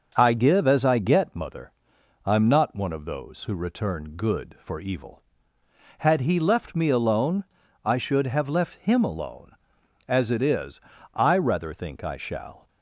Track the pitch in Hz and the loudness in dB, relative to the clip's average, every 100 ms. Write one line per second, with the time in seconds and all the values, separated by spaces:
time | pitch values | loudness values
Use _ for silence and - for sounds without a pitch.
0 | _ - 120 120 127 190 139 139 131 123 | _ 2 4 4 4 4 4 2 2 2
1 | 98 170 180 85 76 - 62 _ _ _ | 2 2 2 -8 -10 -10 -18 _ _ _
2 | _ _ 98 107 110 147 156 - 95 80 | _ _ 0 2 4 4 2 -2 -6 -4
3 | 78 71 58 - - 92 87 - 104 82 | -6 -8 -10 -12 -8 -6 -6 -4 -4 -4
4 | 76 80 110 85 64 - - 80 95 90 | -8 -4 -2 -2 -6 -18 -10 -8 -6 -8
5 | 62 - _ _ _ _ _ _ - - | -10 -20 _ _ _ _ _ _ -20 -2
6 | 156 156 131 180 160 233 - 165 160 123 | 0 2 2 2 2 0 0 -2 2 2
7 | 113 107 139 190 - _ _ _ 107 127 | 2 2 0 -2 -6 _ _ _ -4 -2
8 | - 139 131 135 139 160 175 - - 247 | 0 0 0 -2 -2 -2 -2 -4 0 2
9 | 160 80 69 64 - _ _ _ _ _ | 2 -4 -8 -10 -20 _ _ _ _ _
10 | - 127 113 117 139 110 69 - - - | -2 0 2 0 0 -2 -4 -14 -20 -20
11 | - - 127 185 143 90 80 76 85 67 | -12 0 2 4 2 0 -4 -8 -10 -8
12 | 82 69 - 69 58 - _ _ | -8 -8 -8 -8 -10 -18 _ _